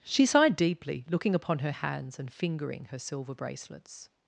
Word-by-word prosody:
She 275 - +5
sighed 290 +4 +7
deeply, 170 -7 -1
looking 180 +3 +1
upon 170 -2 0
her 145 +1 -2
hands 130 -1 -6
and 135 -3 -9
fingering 160 -1 -5
her 130 - -11
silver 135 +1 -8
bracelets. 65 - -12
150 Hz, 170 wpm, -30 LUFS, 135-175 Hz, -, sighed